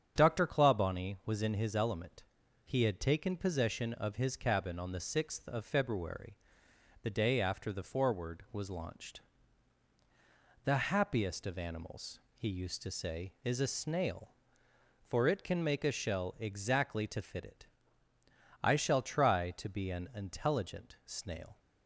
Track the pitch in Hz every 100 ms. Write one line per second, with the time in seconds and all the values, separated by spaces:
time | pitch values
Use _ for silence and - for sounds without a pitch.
0 | _ - 156 - 175 - 143 107 95 92
1 | 92 101 - 107 107 104 110 104 117 87
2 | 87 - - _ _ _ - 131 113 98
3 | 131 156 190 180 190 151 117 - 117 117
4 | 107 104 131 - 127 101 90 87 90 90
5 | - 156 156 - - 113 - 143 120 101
6 | 82 - - - _ _ _ _ - -
7 | 113 101 110 131 95 95 - 98 - 131
8 | 135 95 82 85 - 101 98 90 82 -
9 | - - _ _ _ _ _ _ _ _
10 | _ _ _ _ _ _ - 139 - 202
11 | 202 127 95 - 98 90 85 82 82 -
12 | - - _ _ 113 92 92 - - -
13 | 90 82 95 _ 120 123 135 - - 165
14 | 156 92 - _ _ _ _ _ _ _
15 | _ 120 131 196 - 180 160 143 151 -
16 | - 95 92 - 107 101 101 131 135 110
17 | 107 - - 90 - - - _ _ _
18 | _ _ _ _ - - 104 147 - 139
19 | - - 131 92 90 - 107 101 95 90
20 | 87 113 98 - 147 139 90 90 - -
21 | - - - 82 80 - _ _